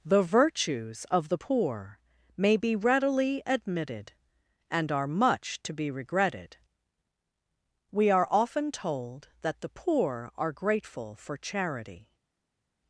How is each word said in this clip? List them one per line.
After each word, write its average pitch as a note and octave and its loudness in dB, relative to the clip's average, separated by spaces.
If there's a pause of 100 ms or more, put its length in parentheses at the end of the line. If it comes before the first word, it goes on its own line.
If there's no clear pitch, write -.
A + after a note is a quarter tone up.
The F#3+ 4
virtues D#3+ 0
of D#3+ 0
the F3 0
poor B2 -2 (380)
may G3+ 4
be A3+ 0
readily C4+ 2
admitted, E3 -4 (580)
and D#3 0
are C#3 0
much F#3+ 0
to E3 -8
be D3 -4
regretted. C3+ -2 (1400)
We G#3 4
are F#3 4
often C#4+ 0
told C3 -8 (140)
that D#3+ -4
the E3 -8
poor C#3+ 0
are D#3 -2
grateful C#3+ -4
for - -10
charity. A#2+ -6 (800)